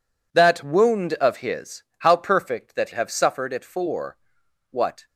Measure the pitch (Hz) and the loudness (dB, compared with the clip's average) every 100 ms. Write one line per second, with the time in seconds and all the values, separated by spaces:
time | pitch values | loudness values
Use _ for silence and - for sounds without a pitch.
0 | _ _ _ 160 175 175 143 165 233 220 | _ _ _ 4 4 4 -2 2 2 0
1 | 170 151 131 - 117 76 - - _ _ | -4 0 0 0 -8 -8 -10 -20 _ _
2 | 160 170 - 190 - 185 _ - 107 107 | 2 2 2 -2 0 -8 _ -6 -6 -4
3 | 110 - 156 - 131 123 - 185 175 98 | -6 -2 -2 -2 -8 -10 -10 -8 -6 -6
4 | 69 _ _ _ _ _ _ 123 101 - | -8 _ _ _ _ _ _ -4 -4 -4
5 | _ | _